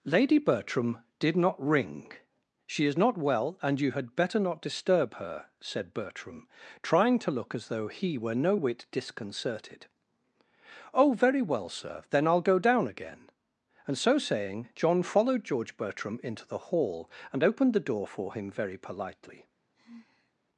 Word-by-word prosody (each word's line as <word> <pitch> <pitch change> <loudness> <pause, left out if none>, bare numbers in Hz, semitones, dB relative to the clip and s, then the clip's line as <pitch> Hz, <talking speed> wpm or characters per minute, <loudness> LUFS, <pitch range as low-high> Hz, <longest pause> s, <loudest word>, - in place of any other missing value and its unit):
"Lady 290 +4 +5
Bertram 120 - 0 0.2
did 160 +3 +2
not 180 -4 +2
ring. 130 - 0 0.5
She 150 - 0
is 145 - -1
not 225 +2 +4
well, 150 +4 0
and 140 -1 0
you 140 -2 +1
had 125 -2 -6
better 180 +5 +2
not 175 -4 -1
disturb 175 +5 +1
her," - - -10
said - - -7
Bertram, - - -10 0.3
trying 245 -1 +5
to - - -3
look 120 -6 -5
as 120 -3 -7
though 110 -3 -4
he 170 - -4
were 115 -1 -4
no 170 - +3
whit 160 -13 -2
disconcerted. 115 -6 -7 1.1
"Oh, 270 +2 +7
very 255 +4 +4
well, - - -2
sir; - - -10
then 145 +1 +3
I'll 170 +2 +5
go 185 +1 +4
down 240 +5 +4
again;" - - -14 0.6
and - - -3
so 255 +6 +4
saying 105 - -3
John 170 +2 +3
followed 220 +6 +2
George 115 - -4
Bertram - - -6
into - - -9
the - - -10
hall, 80 0 -1 0.2
and 135 +3 0
opened 245 +4 +4
the 205 - 0
door 100 -2 -2
for - - -8
him 100 -3 -8
very 95 -1 -6
politely. - - -12
155 Hz, 160 wpm, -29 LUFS, -, 1.1 s, Oh